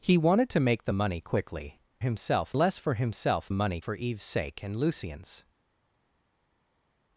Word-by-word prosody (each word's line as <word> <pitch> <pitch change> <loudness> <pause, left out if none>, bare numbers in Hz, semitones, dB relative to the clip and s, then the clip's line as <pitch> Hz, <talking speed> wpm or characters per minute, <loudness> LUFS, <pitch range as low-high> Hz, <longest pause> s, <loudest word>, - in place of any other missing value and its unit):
He 180 -2 +6
wanted 180 +10 +5
to - - +3
make 120 -4 +2
the - - 0
money 95 -4 -1
quickly, 75 -2 -5 0.2
himself 120 +2 -1
less 175 +6 +3
for 150 -5 -1
himself 115 -4 -1
money 95 -3 -1
for 105 +6 -6
Eve's 120 -3 -4
sake 70 +2 0
and 100 0 -7
Lucien's. 110 - -3
110 Hz, 140 wpm, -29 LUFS, 100-145 Hz, 0.2 s, He